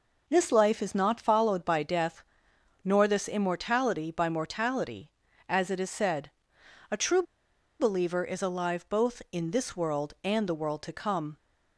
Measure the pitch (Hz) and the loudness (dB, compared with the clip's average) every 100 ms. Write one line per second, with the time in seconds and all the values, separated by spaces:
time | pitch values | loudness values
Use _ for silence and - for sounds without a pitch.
0 | _ _ _ 330 339 226 208 220 202 196 | _ _ _ 2 6 4 6 2 -2 0
1 | 190 233 - 214 226 185 170 160 151 175 | 0 2 2 4 4 0 0 -2 0 0
2 | 160 - _ _ _ _ _ _ 185 202 | -2 -4 _ _ _ _ _ _ 2 4
3 | 208 202 - 208 190 175 - 240 262 165 | 4 2 -2 -2 0 -2 0 0 2 -2
4 | 160 160 165 160 160 - 233 262 160 104 | -4 -2 0 0 -4 -2 -2 -2 -4 -8
5 | 147 _ _ _ - 190 185 185 185 - | -16 _ _ _ -2 0 0 -2 -4 -2
6 | 202 151 147 _ _ _ - - - 208 | 0 0 -6 _ _ _ -20 -20 -8 -4
7 | - 359 339 _ _ _ _ _ 233 190 | 2 2 0 _ _ _ _ _ 0 2
8 | 175 180 180 180 190 180 175 175 - 208 | 0 0 -2 -4 -4 -2 -4 -4 -2 0
9 | 240 - - 175 165 220 - - 160 147 | 0 -2 -10 -6 -2 -2 -4 -4 -2 -2
10 | 147 - 190 220 196 156 156 151 - - | -4 -6 -2 -2 -2 -2 -2 -4 -8 -6
11 | 214 185 151 151 _ _ _ | -2 -2 -4 -10 _ _ _